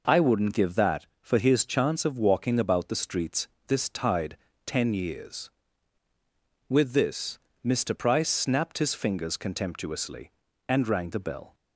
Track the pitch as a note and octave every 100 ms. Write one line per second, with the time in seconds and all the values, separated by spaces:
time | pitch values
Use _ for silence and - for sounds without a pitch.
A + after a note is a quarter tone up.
0 | - D#3+ D3 G#2+ G#2 G#2+ F#2+ F#2 G2+ D2+
1 | _ _ - A#2 A#2+ B2+ - - C3+ D#3+
2 | D#3 C3 G#2 F#2+ - A#2+ G2 F2+ - -
3 | - F#2 E2 - - _ - C3+ - -
4 | B2 F2 D#2 - _ _ - C3 A#2+ G2+
5 | F2 C#2 - - - _ _ _ _ _
6 | _ _ _ _ _ _ _ C3+ C3+ C3
7 | E2+ - - - _ _ A#2+ B2+ - G#2
8 | A#2+ C3+ D#3+ - - C3 E3 - D3+ -
9 | A#2 F#2+ E2 - G2 F2+ F#2+ E2 E2 D2+
10 | - B1 - _ _ _ - C3 A2+ G2+
11 | F2 G2 F#2 C2 - _ _